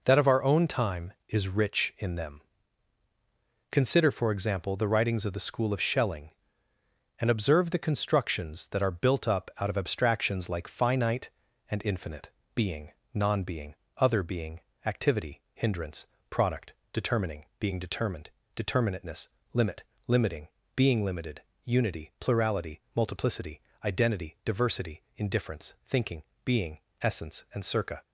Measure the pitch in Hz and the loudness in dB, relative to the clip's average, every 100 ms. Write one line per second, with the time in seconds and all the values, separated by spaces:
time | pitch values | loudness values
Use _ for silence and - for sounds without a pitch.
0 | - 135 135 131 135 156 170 - 110 90 | 6 6 6 4 4 4 2 0 0 -2
1 | 90 - _ 107 95 98 104 - - - | -6 -14 _ 0 0 0 0 0 -2 -4
2 | 95 85 78 71 _ _ _ _ _ _ | -4 -4 -6 -10 _ _ _ _ _ _
3 | _ _ _ _ _ _ _ - 131 170 | _ _ _ _ _ _ _ 2 4 4
4 | 160 - 113 104 107 95 98 98 107 107 | 4 2 0 0 0 -2 -2 -2 2 4
5 | 117 117 101 98 - - 110 101 - 139 | 2 0 -2 -2 -4 0 -2 0 0 0
6 | 110 78 76 _ _ _ _ _ _ _ | 0 -2 -12 _ _ _ _ _ _ _
7 | _ _ 117 110 120 160 170 170 - 143 | _ _ 0 2 4 4 4 -2 0 -2
8 | - 147 - - 80 80 - 101 95 87 | 2 2 2 -4 -4 -6 -4 0 0 2
9 | 123 135 - 95 - - 101 95 90 - | 2 2 0 -2 -4 -6 -2 -2 -2 2
10 | 120 113 - 95 87 87 - - 120 131 | 2 2 0 -2 -2 -4 -6 -2 0 2
11 | 117 104 - _ _ _ _ 104 104 92 | 0 -2 -6 _ _ _ _ -4 -2 -4
12 | 87 76 - _ _ - 104 78 76 _ | -6 -12 -14 _ _ -2 0 -2 -10 _
13 | _ 101 101 104 90 80 73 - _ - | _ 0 0 0 -2 -6 -10 -16 _ 0
14 | 131 113 85 90 80 82 _ _ - - | 2 2 0 -4 -6 -12 _ _ -6 0
15 | - 113 73 71 _ - 113 90 78 - | 0 0 -4 -14 _ -2 -2 -2 -4 -6
16 | - _ _ - 98 80 - _ _ - | -8 _ _ 0 0 0 -12 _ _ -4
17 | - 117 90 73 - _ 101 90 87 - | 0 0 -2 -6 -16 _ -2 -2 -6 -4
18 | 110 80 - _ _ - 110 131 110 92 | -4 -4 -12 _ _ -6 -2 0 0 -2
19 | 90 80 - _ _ 120 107 - - _ | -6 -8 -8 _ _ 0 0 -2 -18 _
20 | - 123 107 80 78 _ _ - 135 120 | 0 2 2 -2 -12 _ _ 2 4 4
21 | 101 87 82 73 _ _ - 123 113 82 | 0 -2 -8 -12 _ _ 0 0 2 -4
22 | 76 _ - 117 110 98 80 76 _ - | -12 _ 0 2 2 0 -4 -12 _ -2
23 | 113 - 131 - 82 76 _ _ 107 92 | -2 0 0 0 -4 -10 _ _ -4 2
24 | 117 101 80 _ - 101 120 - 85 78 | 0 0 -6 _ -4 0 0 0 -4 -12
25 | _ - 104 101 - 78 - - - 131 | _ -6 -2 -2 -4 -8 -8 -8 -4 -2
26 | 113 80 - _ - 123 85 76 _ _ | -2 -8 -14 _ -2 0 -2 -8 _ _
27 | 113 - 80 - - 101 - 113 - - | -2 0 -4 -8 -8 -4 0 0 -2 -8
28 | _ | _